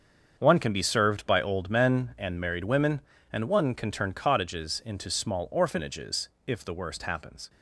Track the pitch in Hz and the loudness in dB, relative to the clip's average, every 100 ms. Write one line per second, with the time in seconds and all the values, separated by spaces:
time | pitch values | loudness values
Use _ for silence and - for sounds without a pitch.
0 | _ _ _ _ 135 170 117 98 87 120 | _ _ _ _ 6 6 4 0 2 4
1 | 104 101 - 92 98 95 92 113 127 127 | 4 2 2 2 4 -2 0 4 4 4
2 | 123 - 98 87 87 87 95 139 151 147 | -2 -6 -6 -2 -2 -2 0 2 2 0
3 | _ _ _ 110 113 202 143 113 110 - | _ _ _ -6 0 2 2 -2 -6 -2
4 | 98 - 147 127 90 87 78 - 113 98 | -4 0 2 2 0 -6 -6 -8 -6 -10
5 | 95 - - 92 87 165 175 180 73 76 | -6 -4 -2 -4 -4 0 0 -2 -6 -10
6 | 58 - - _ - 117 - 85 85 - | -8 -8 -8 _ -6 -6 -6 -6 -6 -8
7 | - 82 76 - - _ | -6 -8 -8 -18 -20 _